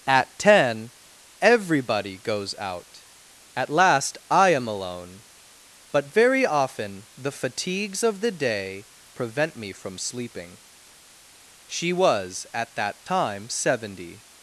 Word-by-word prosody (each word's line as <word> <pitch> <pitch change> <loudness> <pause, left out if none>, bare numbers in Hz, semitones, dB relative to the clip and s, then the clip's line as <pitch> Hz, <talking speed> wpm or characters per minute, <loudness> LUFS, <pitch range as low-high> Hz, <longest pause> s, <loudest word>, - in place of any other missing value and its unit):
At 130 -1 +3
ten, 120 - +5 0.5
everybody 155 - +3
goes 100 0 -5
out. 90 -2 -10 0.5
At - - -3
last 170 -3 +4
I 190 0 +7
am 130 -8 +2
alone, 90 -2 -9 0.7
but 140 -1 0
very 255 - +5
often 125 - -3
the 140 +2 -6
fatigues 190 +10 -4
of 225 -4 0
the 235 +1 0
day 100 - -4 0.3
prevent 135 +6 -3
me 105 -5 -11
from 95 0 -13
sleeping." 115 -5 -8 1.1
She 175 +1 -2
was 95 - +1
at 115 0 -5
that 100 - -5
time 115 - -3
seventy. 100 -9 -3
125 Hz, 115 wpm, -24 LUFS, -, 1.1 s, I